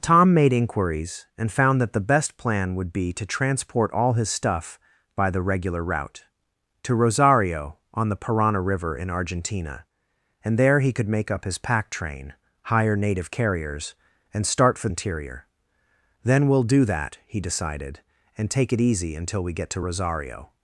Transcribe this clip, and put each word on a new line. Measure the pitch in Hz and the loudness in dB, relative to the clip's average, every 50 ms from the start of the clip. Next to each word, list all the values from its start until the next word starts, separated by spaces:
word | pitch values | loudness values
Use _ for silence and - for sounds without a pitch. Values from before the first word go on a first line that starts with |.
Tom | - - 170 170 180 190 175 | 4 6 6 8 8 8 6
made | 160 147 135 | 6 6 6
inquiries | 123 120 120 110 - 110 95 87 78 78 80 85 - - - _ _ | 4 4 0 0 0 -2 0 0 -2 -4 -6 -8 -10 -14 -18 _ _
and | - 113 107 | -6 -6 -2
found | - - 135 135 135 131 | 2 2 4 4 4 2
that | 123 107 - | 0 0 -2
the | 110 | -4
best | 95 110 139 156 147 - _ | 0 2 2 2 2 -2 _
plan | - - 120 107 101 95 92 92 | -6 -2 -2 0 0 0 -2 -2
would | 92 92 87 | -4 -4 -4
be | - 101 90 90 92 | -4 -2 -4 -2 -4
to | - 104 | -6 -8
transport | - - - 135 135 139 127 - - - 123 110 101 - | -6 -4 -2 0 0 -2 -2 -4 -4 0 0 0 0 0
all | 104 120 127 120 | 0 0 2 2
his | 117 113 - | 0 0 -2
stuff | - - - 113 90 82 - - - _ _ _ _ _ _ _ _ | -4 -2 -2 -2 -2 -2 -4 -10 -18 _ _ _ _ _ _ _ _
by | - 98 95 | 0 0 0
the | 90 95 | 0 0
regular | 90 98 95 92 87 95 87 85 85 | 0 0 -2 0 -2 -4 -4 -4 -4
route | 87 87 76 69 - _ - _ _ _ _ _ _ _ _ _ _ _ _ - | -2 -4 -4 -4 -8 _ -20 _ _ _ _ _ _ _ _ _ _ _ _ -4
to | - 127 | -2 0
Rosario, | 113 117 117 104 - 143 139 139 120 101 90 82 78 73 73 - _ _ _ - | 2 2 2 4 4 6 6 6 4 2 0 -2 -4 -6 -8 -12 _ _ _ -4
on | 107 113 110 | -2 -2 -2
the | 101 | -2
Parana | - - - 113 110 107 107 104 95 | -4 -2 -2 2 2 2 2 2 2
river | 92 95 98 90 87 82 73 | 0 0 -2 -2 -2 -4 -4
in | 65 90 92 | -4 -6 -4
Argentina, | 87 90 90 85 92 87 85 - 110 95 85 73 67 - - _ _ _ _ _ _ _ _ _ _ _ _ | -4 -4 -4 -4 -4 -6 -6 -6 -6 -6 -6 -8 -10 -14 -16 _ _ _ _ _ _ _ _ _ _ _ _
and | 107 113 | -2 2
there | 113 131 135 143 143 | 4 4 4 4 4
he | 135 135 113 | 2 0 0
could | - 113 | 0 -2
make | 104 110 107 107 - | 0 -2 -2 -2 -2
up | 104 92 - | -6 -4 -4
his | 98 87 - | -6 -6 -6
pack | - - 120 110 104 _ | -2 -2 -2 -2 -2 _
train, | - - 85 78 71 67 67 69 - _ _ _ _ _ _ | -8 -8 -8 -8 -8 -10 -14 -16 -18 _ _ _ _ _ _
hire | - 113 113 110 110 104 | 0 2 2 4 2 2
native | 101 104 104 98 92 82 - | 2 2 0 0 -2 -4 -6
carriers, | - - 120 107 95 85 78 73 73 73 - - - _ _ _ _ _ _ _ - | -4 -2 -2 0 -2 -2 -4 -8 -8 -8 -10 -12 -14 _ _ _ _ _ _ _ -6
and | 104 104 | -4 -2
start | - - - 131 127 - | -2 2 4 4 4 2
for | - - | 0 -4
interior. | 110 90 - - 107 85 78 73 65 64 64 _ _ _ _ _ _ _ _ _ _ _ _ _ _ _ _ _ | -4 -4 -4 -6 -6 -6 -6 -8 -10 -14 -16 _ _ _ _ _ _ _ _ _ _ _ _ _ _ _ _ _
"Then | 117 127 143 147 139 | 2 4 4 4 4
we'll | 139 135 123 | 4 4 4
do | 110 135 139 131 | 4 4 4 4
that," | 104 92 76 73 - - _ _ | 4 0 -2 -4 -8 -10 _ _
he | _ - 104 | _ -6 -6
decided, | 85 87 - - 90 78 76 71 71 69 71 - _ _ _ _ _ _ _ | -4 -4 -6 -4 -4 -4 -6 -6 -8 -10 -12 -14 _ _ _ _ _ _ _
"and | - 110 101 | -6 -4 -2
take | - 135 127 - 123 | 0 0 2 2 2
it | 110 | 2
easy | 120 123 117 90 90 82 76 | 4 2 2 0 -2 -6 -6
until | 78 87 85 - 101 90 | -6 -6 -4 -4 -4 -4
we | 90 82 | -4 -4
get | 90 87 - | -6 -6 -6
to | - 92 | -6 -6
Rosario." | 85 90 87 92 92 87 82 78 71 64 55 50 - _ _ _ | -4 -4 -4 -4 -2 -2 -4 -4 -6 -8 -12 -14 -18 _ _ _